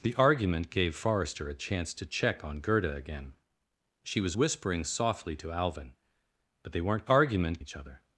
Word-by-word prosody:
The 115 +1 -1
argument 105 - +4
gave 90 -5 +1
Forrester 85 -4 -1
a 75 - -6
chance 80 +3 -4
to - - -10
check - - 0
on 75 0 -8
Gerda 100 -4 +1
again. 70 -1 -11 0.7
She - - -1
was 95 -1 -1
whispering 110 - +1
softly 110 -8 -1
to 80 +1 -9
Alvin, 85 -7 -4 0.7
but - - -13
they 85 - -2
weren't 105 +4 -1
argument 100 - +4
each 70 -1 -13
other. - - -16
90 Hz, 170 wpm, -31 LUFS, 75-110 Hz, 0.7 s, argument